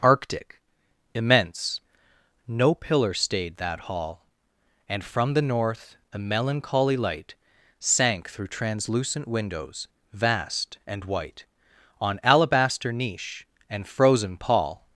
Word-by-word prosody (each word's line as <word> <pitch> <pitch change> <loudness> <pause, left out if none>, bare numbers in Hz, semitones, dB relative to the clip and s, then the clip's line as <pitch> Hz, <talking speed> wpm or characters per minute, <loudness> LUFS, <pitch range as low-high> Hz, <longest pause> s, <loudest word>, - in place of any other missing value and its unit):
Arctic, - - +3 0.5
immense, 115 -7 +3 0.7
no 125 +6 +4
pillar 135 - +1
stayed 90 -2 -1
that 90 -1 -5
hall, 85 -3 -8 0.6
And 100 -1 -4
from 120 - -1
the 150 - +5
north 115 -5 -2 0.2
a - - -10
melancholy 130 +6 0
light 115 -5 -5 0.4
Sank 120 -9 +3
through 100 - -9
translucent 115 +7 -3
windows, 110 -4 -6 0.2
vast 115 +2 -1
and 100 -1 -8
white, 95 0 -6 0.5
On 100 -1 -2
alabaster 130 -2 +5
niche 120 -5 -6 0.2
and 100 -2 -7
frozen 125 -9 +4
pall. - - 0
115 Hz, 110 wpm, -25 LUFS, 100-130 Hz, 0.7 s, the